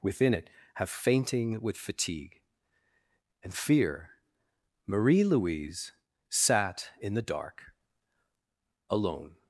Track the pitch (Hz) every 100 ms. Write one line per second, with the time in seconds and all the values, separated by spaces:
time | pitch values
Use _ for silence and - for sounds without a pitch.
0 | 98 - 131 101 - - - - 101 -
1 | - 131 127 123 117 110 110 - - -
2 | - 80 71 - _ _ _ _ _ _
3 | _ _ _ _ 92 - - 151 90 71
4 | 82 _ _ _ _ _ _ _ - 98
5 | 117 185 202 143 87 80 76 87 - _
6 | _ _ _ - - 110 98 - - -
7 | 101 107 110 73 73 - - _ _ _
8 | _ _ _ _ _ _ _ _ _ 107
9 | 98 71 76 85